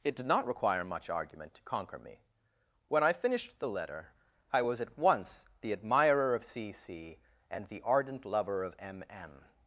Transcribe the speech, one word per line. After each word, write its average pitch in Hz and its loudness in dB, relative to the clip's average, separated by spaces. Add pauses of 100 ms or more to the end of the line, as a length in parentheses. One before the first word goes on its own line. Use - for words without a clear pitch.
It 143 0
did 127 -6
not 156 2
require 98 2
much 87 -6
argument 78 -6
to - -20
conquer 95 -6
me. 60 -16 (680)
When 151 4
I 160 6
finished 247 -2
the 139 -2
letter, 82 -6 (380)
I 127 4
was 120 0
at - -6
once 143 2 (140)
the 110 -4
admirer 131 4
of 117 0
C 107 -8
C 82 -12 (320)
and 98 -8
the 104 -10
ardent 135 0
lover 98 0
of 90 -6
M 95 -10
M 90 -14 (340)